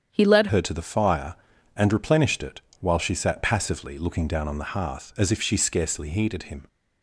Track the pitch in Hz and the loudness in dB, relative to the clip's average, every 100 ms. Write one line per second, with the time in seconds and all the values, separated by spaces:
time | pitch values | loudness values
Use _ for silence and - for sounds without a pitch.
0 | _ - 202 208 214 101 82 80 - 113 | _ 2 6 6 6 0 0 -6 -4 0
1 | 101 80 69 - _ _ _ - 104 104 | 2 2 -2 -14 _ _ _ 0 2 2
2 | - 156 139 - 67 - _ _ 90 85 | 4 4 4 0 -6 -12 _ _ 0 0
3 | - 90 98 - - 104 - 82 - 71 | 0 0 0 0 0 0 -2 -6 -8 -6
4 | 85 - 78 80 76 73 71 101 82 67 | -4 -2 -2 -2 -4 -6 -6 -6 -6 -8
5 | - - 98 110 - 98 - 90 80 - | -12 -2 0 0 0 0 0 0 -2 -6
6 | 76 90 107 95 - 71 - _ _ _ | -4 -2 -2 -4 -10 -14 -14 _ _ _